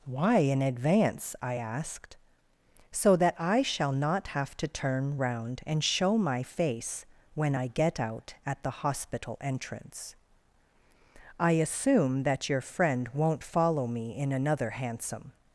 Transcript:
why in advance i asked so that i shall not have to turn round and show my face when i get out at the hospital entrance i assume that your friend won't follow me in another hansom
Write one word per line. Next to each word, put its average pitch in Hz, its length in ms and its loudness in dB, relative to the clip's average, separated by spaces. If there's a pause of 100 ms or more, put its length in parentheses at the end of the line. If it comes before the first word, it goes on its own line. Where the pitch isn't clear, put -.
why 160 340 2
in 135 220 4
advance 135 800 2
i 123 140 -4
asked 120 640 -8 (760)
so 196 260 6
that 175 200 4
i 196 240 2
shall 147 300 -2
not 147 360 0
have 139 300 -4
to 156 100 -4
turn 135 500 -2
round 123 500 -4
and 156 180 0
show 190 340 2
my 135 240 0
face 123 640 -4 (280)
when 151 200 0
i 127 160 -2
get 127 320 0
out 113 340 -6 (120)
at 139 180 -6
the 135 60 -2
hospital - 720 -6
entrance - 720 -8 (1200)
i 170 140 4
assume 156 720 4
that 135 240 0
your 135 140 0
friend 127 520 0
won't 156 300 0
follow 165 440 2
me 117 280 -6
in 139 160 -2
another 135 400 0
hansom 120 640 -8 (200)